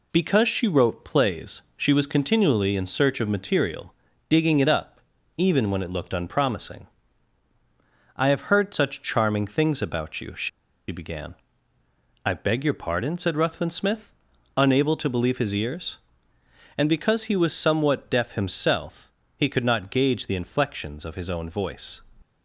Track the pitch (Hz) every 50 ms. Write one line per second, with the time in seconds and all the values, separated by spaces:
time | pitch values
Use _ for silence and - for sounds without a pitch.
0 | _ _ - 175 165 - 196 208 233 226 - - 240 208 160 139 123 113 - -
1 | _ - - 151 123 101 87 80 - - - - _ _ _ - - - 143 143
2 | 139 143 - 143 139 - 220 226 208 160 123 104 98 98 101 98 95 92 - -
3 | 143 135 131 - 117 104 104 98 - - 196 175 120 85 78 82 - - _ _
4 | _ _ _ _ _ _ 156 165 156 165 156 143 135 147 147 101 - - _ _
5 | _ _ _ _ _ _ _ - 180 190 165 135 110 101 98 95 92 87 90 90
6 | 85 - - 90 87 82 - 143 139 131 113 - - - 73 71 - _ _ _
7 | _ _ _ _ _ _ _ _ _ _ _ _ _ _ _ _ _ _ _ _
8 | _ _ _ - 131 139 143 135 - - 202 202 202 196 - - 143 127 - -
9 | - - - 123 110 107 104 104 104 98 - - 156 156 147 - 107 82 - 82
10 | 78 78 - - - - 85 - - - _ _ _ _ _ _ _ - 87 87
11 | 82 - 82 76 71 78 92 _ _ _ _ _ _ _ _ _ _ _ _ _
12 | _ _ _ _ _ 104 92 - _ 101 110 131 139 156 110 - - 85 82 90
13 | 107 143 175 175 - 175 151 147 160 160 - - 170 165 - - - 196 226 214
14 | - _ _ _ _ _ _ _ _ _ _ 135 139 135 131 135 143 147 156 -
15 | - 143 120 120 120 123 127 - 120 101 101 101 107 120 151 180 - - - -
16 | _ _ _ _ _ _ _ _ _ _ _ _ - - _ - 147 151 165 156
17 | - - 220 220 - - 208 185 170 156 - - - 160 156 156 151 147 135 -
18 | - _ - 123 120 - - 113 98 92 - - - 170 131 87 76 76 - -
19 | - _ _ _ _ _ _ _ 151 131 - 131 117 123 117 107 92 95 - 127
20 | 135 135 123 104 - - 98 90 87 - - - 139 - - - - 76 73 76
21 | 80 82 80 98 87 90 90 85 82 82 - 104 95 82 65 - - - - -
22 | - - - - - _ _ _